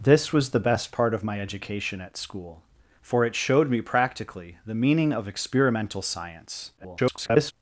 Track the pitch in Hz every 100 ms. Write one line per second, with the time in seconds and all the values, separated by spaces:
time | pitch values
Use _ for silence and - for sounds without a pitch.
0 | 117 151 - 156 131 120 117 120 - -
1 | 117 107 104 104 98 101 - 104 - 95
2 | 92 - - 98 87 85 _ _ _ _
3 | - 123 117 104 - 135 151 117 107 123
4 | 127 - 110 92 87 87 107 110 131 160
5 | 156 110 101 - - 131 135 113 107 98
6 | - 90 85 82 - - - _ 92 87
7 | 127 - - 117 147 _